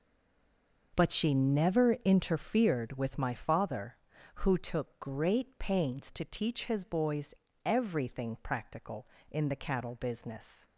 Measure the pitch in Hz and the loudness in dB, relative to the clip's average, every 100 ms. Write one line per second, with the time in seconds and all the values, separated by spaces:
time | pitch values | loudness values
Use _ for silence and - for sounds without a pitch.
0 | _ _ _ _ _ _ _ _ _ - | _ _ _ _ _ _ _ _ _ 0
1 | 175 - 160 135 135 143 170 208 247 226 | 2 4 4 4 4 4 4 4 4 4
2 | 196 190 - 160 - 214 220 123 113 135 | 4 4 4 -2 2 2 4 2 -2 -4
3 | 135 139 127 120 - 165 196 120 104 - | -4 -2 -4 -2 0 0 0 -4 -8 -14
4 | _ - - - 196 180 - 165 - _ | _ -20 -20 0 2 2 0 -4 -6 _
5 | - 135 165 233 254 _ - 190 147 135 | -8 -2 0 0 -2 _ -2 0 0 -4
6 | - - 160 - 220 240 - 220 185 165 | -10 -10 -10 -4 -4 -4 -4 -4 -2 -2
7 | 156 147 143 - _ _ 165 233 220 165 | 0 -2 -6 -16 _ _ 0 0 0 -2
8 | 123 - 117 113 - 127 - 127 - 110 | -2 -4 -6 -6 -4 -6 -6 -14 -10 -12
9 | - - - 151 147 139 - 131 120 120 | -12 -20 -8 -2 -2 -2 -4 -4 -4 -6
10 | 127 117 120 110 - - - | -6 -6 -10 -12 -14 -18 -20